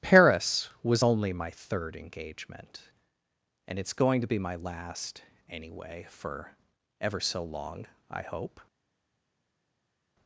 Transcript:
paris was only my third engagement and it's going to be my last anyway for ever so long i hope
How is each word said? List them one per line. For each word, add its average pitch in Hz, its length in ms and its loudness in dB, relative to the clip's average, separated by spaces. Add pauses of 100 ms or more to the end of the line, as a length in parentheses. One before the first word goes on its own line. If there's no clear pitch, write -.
paris 160 680 8 (140)
was 117 200 4
only 107 320 4
my 85 180 -6
third 82 440 -6
engagement - 960 -14 (760)
and 95 100 -8
it's 95 160 -6
going 131 280 2
to 117 60 -4
be 110 120 0
my 90 160 -4
last 85 680 -10 (260)
anyway 85 600 -14
for 76 460 -10 (460)
ever 101 200 -4
so - 220 -4
long 80 440 -10 (220)
i - 140 -8
hope - 380 -10 (1700)